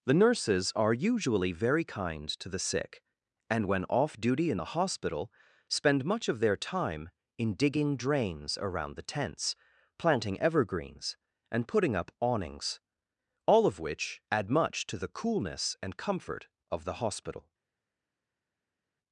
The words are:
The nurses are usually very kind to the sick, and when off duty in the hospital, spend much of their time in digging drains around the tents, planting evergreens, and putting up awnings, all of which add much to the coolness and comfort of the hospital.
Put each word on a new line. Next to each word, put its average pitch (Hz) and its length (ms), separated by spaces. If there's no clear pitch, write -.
The 156 200
nurses 110 520
are 107 180
usually 127 580
very 120 320
kind 80 440
to - 100
the 90 80
sick, - 460
and 113 160
when 95 180
off 139 340
duty 127 300
in 104 100
the 87 220
hospital, 92 540
spend 139 360
much 202 240
of 143 100
their 104 180
time 90 540
in 113 200
digging 143 400
drains 117 640
around 85 360
the 76 80
tents, - 540
planting 117 400
evergreens, 98 760
and 120 160
putting 175 300
up 87 240
awnings, 95 580
all 214 220
of 101 140
which - 500
add 107 180
much 139 380
to - 100
the 90 120
coolness 131 760
and 95 140
comfort 165 500
of 85 140
the 85 140
hospital. - 500